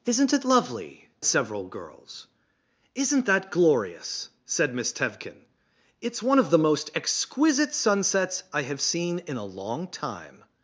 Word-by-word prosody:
"Isn't 260 Hz, +3 st, +3 dB
it 280 Hz, -1 st, +2 dB
lovely?" 255 Hz, -1 st, 0 dB, 0.2 s
several -, -, +1 dB
girls -, -, -14 dB, 0.7 s
"Isn't 275 Hz, -1 st, +1 dB
that 190 Hz, 0 st, +2 dB
glorious?" 180 Hz, -, +1 dB, 0.2 s
said -, -, 0 dB
Miss -, -, -2 dB
Tevkin. -, -, -5 dB, 0.6 s
"It's 235 Hz, -2 st, -5 dB
one 270 Hz, +2 st, +4 dB
of 260 Hz, -, +2 dB
the 170 Hz, -, +7 dB
most 150 Hz, -1 st, +1 dB
exquisite 300 Hz, +1 st, +1 dB
sunsets 195 Hz, -5 st, +1 dB
I 150 Hz, -, +1 dB
have 140 Hz, +1 st, -6 dB
seen 175 Hz, +3 st, 0 dB
in 145 Hz, -4 st, -5 dB
a 105 Hz, -, -7 dB
long 100 Hz, -, -7 dB
time." 180 Hz, -, -10 dB
195 Hz, 140 wpm, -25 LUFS, 155-265 Hz, 0.7 s, the